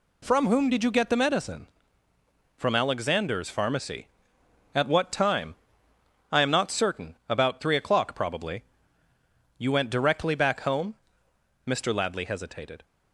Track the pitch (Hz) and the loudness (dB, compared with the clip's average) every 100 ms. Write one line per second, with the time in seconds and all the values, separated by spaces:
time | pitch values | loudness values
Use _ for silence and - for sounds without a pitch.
0 | _ _ - 269 240 247 277 247 240 240 | _ _ 0 2 4 4 4 2 2 2
1 | 233 240 277 262 - 80 - _ _ _ | 2 2 2 0 -4 -12 -14 _ _ _
2 | _ _ _ _ _ _ 127 117 135 123 | _ _ _ _ _ _ 0 2 0 -2
3 | 113 185 185 101 82 - 107 135 - 80 | 0 0 0 -4 -4 -2 0 -2 -6 -10
4 | - _ _ _ _ _ _ 143 135 160 | -12 _ _ _ _ _ _ -2 2 2
5 | 180 - 196 156 80 - _ _ _ _ | 0 0 0 0 -4 -14 _ _ _ _
6 | _ _ _ 147 143 160 190 - 214 - | _ _ _ 2 4 2 2 0 0 -2
7 | 82 - - 113 131 - 160 147 - 202 | -12 -16 -4 2 2 0 -2 -2 2 2
8 | - - 92 82 80 95 _ _ _ _ | 2 -4 -4 -4 -8 -10 _ _ _ _
9 | _ _ _ _ _ _ 123 139 123 127 | _ _ _ _ _ _ 0 0 0 0
10 | 139 156 165 147 143 127 - 135 190 220 | 0 0 -2 0 0 0 -2 -2 -4 -10
11 | _ _ _ _ _ _ - 127 - 104 | _ _ _ _ _ _ -4 -2 0 0
12 | 92 90 90 98 87 - 78 80 _ _ | -2 -4 -4 -6 -6 -12 -14 -16 _ _
13 | _ | _